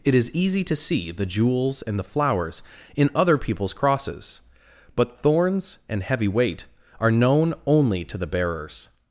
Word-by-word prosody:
It 140 -2 +3
is 120 -2 +2
easy 190 +3 +1
to 165 -3 +1
see 120 - -1
the 100 +4 -4
jewels 125 +7 0
and 110 -2 -5
the - - -4
flowers 95 - -1 0.3
in 145 0 +4
other 170 -5 +5
people's 100 -6 -3
crosses, 140 - -1 0.5
but 120 0 0
thorns 180 +5 +1
and 105 -4 -4
heavy 115 -1 -1
weight 120 +5 0 0.3
are 115 0 +3
known 140 +8 +4
only 135 - +3
to - - -6
the - - -5
bearers. 85 -4 -4
125 Hz, 165 wpm, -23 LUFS, 100-150 Hz, 0.5 s, other